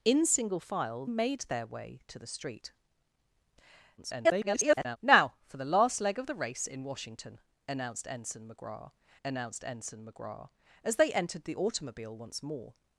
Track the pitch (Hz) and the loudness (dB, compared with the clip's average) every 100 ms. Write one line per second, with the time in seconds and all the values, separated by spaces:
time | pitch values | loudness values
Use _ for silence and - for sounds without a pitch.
0 | 220 285 320 - 220 180 - 190 120 117 | 6 6 6 4 2 0 0 0 0 -2
1 | 139 226 233 277 - 120 113 117 113 127 | -4 0 0 -2 -4 -4 -4 -8 -10 -14
2 | - 123 113 - 147 107 - _ _ _ | -16 -14 -12 -8 -8 -10 -16 _ _ _
3 | _ _ _ _ _ _ - - - - | _ _ _ _ _ _ -20 -20 -20 -14
4 | - 123 117 190 202 214 294 - 123 120 | -8 2 4 4 0 2 4 4 2 -2
5 | 240 233 139 - _ 135 135 180 247 - | 8 8 8 -2 _ -6 4 6 6 4
6 | 202 202 269 233 120 120 - 135 135 131 | 0 0 -6 -4 -4 -4 -6 -6 -6 -8
7 | 117 113 117 110 _ _ - 135 123 113 | -8 -12 -14 -16 _ _ -6 -4 -4 -6
8 | - 127 113 117 113 113 113 107 - _ | -8 -8 -8 -10 -14 -12 -10 -10 -12 _
9 | _ - 139 131 120 - - 120 - 110 | _ -8 -4 -2 -4 -6 -8 -8 -10 -12
10 | 110 - 110 110 - _ _ - 226 226 | -14 -10 -10 -10 -14 _ _ -6 -4 4
11 | - - 175 165 - 151 196 - 139 117 | 6 4 -2 -6 -6 -2 -2 -2 -8 -10
12 | 110 110 113 - 143 143 113 - _ | -12 -12 -12 -10 -8 -8 -10 -18 _